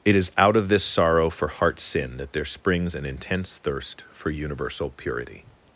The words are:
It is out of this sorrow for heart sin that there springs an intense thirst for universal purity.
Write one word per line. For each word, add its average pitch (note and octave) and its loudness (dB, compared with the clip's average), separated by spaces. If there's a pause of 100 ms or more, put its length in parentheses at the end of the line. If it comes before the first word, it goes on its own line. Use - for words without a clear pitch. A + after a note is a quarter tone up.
It G#2 6
is F#2 2
out G#2 6
of G#2 2
this G2 4
sorrow E2 4
for - -4
heart - 0
sin C2+ -2
that C2+ -10
there D2+ -4
springs F2 -2
an C#2+ -6
intense D#2+ -6
thirst - -8
for - -6
universal D2 -6
purity. B1 -8 (300)